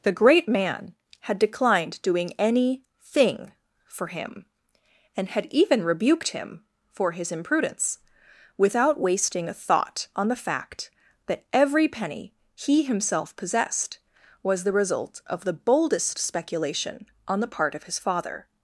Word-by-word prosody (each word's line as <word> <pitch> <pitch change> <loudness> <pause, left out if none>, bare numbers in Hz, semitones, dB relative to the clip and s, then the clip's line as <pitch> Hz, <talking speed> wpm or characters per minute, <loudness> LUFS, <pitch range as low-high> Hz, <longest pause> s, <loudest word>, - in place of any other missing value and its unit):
The 205 - +3
great 250 - +7
man 200 -2 -1 0.3
had 210 -3 -3
declined 215 - +2
doing 175 -2 0
any 250 +5 +2 0.2
thing - - +2 0.3
for - - -8
him, - - -10 0.7
and 195 -1 -4
had 210 -3 -2
even 285 - +4
rebuked 240 - +2
him 195 -3 -10 0.2
for 185 -4 -2
his 175 0 -6
imprudence, 175 - -1 0.6
without 240 +9 +3
wasting 185 -2 +1
a - - -8
thought - - 0
on 200 +4 0
the 250 - -1
fact 240 - -6 0.4
that - - -4
every 290 +4 +5
penny - - -9 0.2
he 300 +2 +3
himself 210 - -1
possessed 215 +5 -1 0.4
was 190 -1 0
the 200 - +1
result 200 -1 -1
of - - -7
the 180 -2 -2
boldest 270 - +2
speculation 170 - -3 0.2
on 195 +3 0
the 235 - -2
part 155 -9 -2
of 150 - -12
his 175 - -3
father. 180 -3 -4
205 Hz, 140 wpm, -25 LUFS, 180-250 Hz, 0.7 s, great